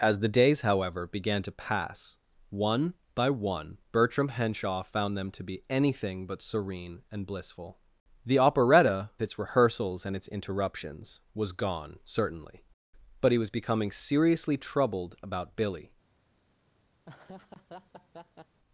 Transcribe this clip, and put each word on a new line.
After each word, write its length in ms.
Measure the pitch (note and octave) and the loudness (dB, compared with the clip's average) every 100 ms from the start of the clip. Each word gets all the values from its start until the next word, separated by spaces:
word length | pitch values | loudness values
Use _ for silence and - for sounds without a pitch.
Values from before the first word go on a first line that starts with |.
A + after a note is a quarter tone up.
As 180 | A2 G#2 | 4 4
the 100 | G#2+ | 2
days, 320 | A#2 C3 D3 | 6 6 6
however, 440 | A2 G2 F#2 F2 | 2 2 0 -4
began 380 | F2 G#2 G#2+ G#2 | -6 -4 0 -2
to 80 | F#2+ | -2
pass, 640 | - - G#2 - - - - _ _ - | -10 -4 -2 -2 -8 -16 -18 _ _ -10
one 460 | G2+ G#2 A#2 E3+ - _ | -2 0 2 0 -4 _
by 160 | - B2+ | 0 0
one, 480 | C3 G2+ E2+ D#2+ G2 _ | 0 -2 -4 -8 -16 _
Bertram 380 | A2+ A#2+ - C#3 | 2 4 4 -2
Henshaw 520 | A#2+ A2+ G#2+ G#2 F#2 | 0 -2 0 -2 -4
found 340 | - G#2+ G#2 | -2 -2 0
them 140 | G2+ F#2+ | -2 -6
to 140 | - | -8
be 180 | F#2 F#2 - | -10 -10 -2
anything 560 | C3 C#3+ B2+ G2+ F#2 | 2 2 0 -6 -6
but 160 | F#2 F#2+ | -8 -8
serene 600 | - A2 G2 F#2 F2 E2+ _ | -4 -4 -4 -8 -10 -14 _
and 160 | G#2+ F#2+ | -10 -6
blissful. 500 | F#2+ - - F2 - _ _ _ - | -8 -8 -14 -16 -16 _ _ _ -16
The 140 | A2+ C3+ | 2 4
operetta, 720 | C3 - B2 D#3+ C3+ F#2+ G#2+ - | 6 6 8 8 8 2 -6 -6
its 180 | A2 - | -6 -6
rehearsals 680 | G2 B2+ A#2 - G2+ F2+ G2 | 0 6 6 4 -4 -4 -6
and 100 | F#2+ | -6
its 100 | - | -6
interruptions, 920 | G2+ - G2 F#2+ - D#2+ - - - _ | -8 -4 -2 -2 -4 -10 -10 -14 -16 _
was 180 | G#2+ G#2 | -4 -4
gone, 460 | F2+ G2+ E2 D2 - - | -2 -4 -4 -8 -16 -4
certainly; 580 | - G2+ E2 D2 - _ _ _ - - - | -2 -2 -4 -14 -20 _ _ _ -20 -20 0
but 100 | B2+ | 4
he 60 | A#2+ | 4
was 140 | A2 | 0
becoming 420 | A#2 - A2 G#2 | -4 0 0 0
seriously 640 | - - C#3+ E3 E3 - C#3+ | -4 0 4 4 2 0 -2
troubled 600 | - D3 C3 F#2+ F2+ - | -2 0 0 -2 -6 -12
about 320 | G2 F#2 F2 | -8 -8 -6
Billy. 380 | - G#2 E2+ C#2+ _ _ _ _ _ _ _ _ _ _ _ - - - F#3 _ F#3+ _ F3+ _ - _ E3+ E3+ - - _ _ | -2 -2 -2 -12 _ _ _ _ _ _ _ _ _ _ _ -20 -20 -20 -20 _ -20 _ -20 _ -20 _ -20 -20 -20 -20 _ _